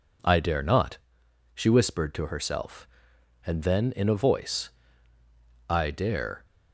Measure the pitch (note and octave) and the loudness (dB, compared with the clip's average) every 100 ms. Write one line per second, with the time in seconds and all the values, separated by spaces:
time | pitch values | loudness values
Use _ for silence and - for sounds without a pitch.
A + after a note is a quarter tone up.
0 | _ _ F2+ F2 E2+ D2 D2 B2 - - | _ _ 2 2 2 -2 2 2 2 -8
1 | _ _ _ _ _ - A2 A#2+ - - | _ _ _ _ _ 0 4 4 4 -2
2 | D2+ - D2+ D2 - C#2+ - - - _ | -4 -4 -6 -6 -6 -6 -8 -14 -20 _
3 | _ _ _ _ - E2 E2 F#2 B2 G2 | _ _ _ _ -6 -2 0 0 0 0
4 | G2+ G#2 C3+ F#2+ - - - _ _ _ | 0 2 2 2 -2 -8 -10 _ _ _
5 | _ _ _ _ _ _ - E2+ D2+ D2 | _ _ _ _ _ _ -2 -2 -2 -4
6 | G2+ F2+ A1 - _ _ _ | -4 -2 -6 -10 _ _ _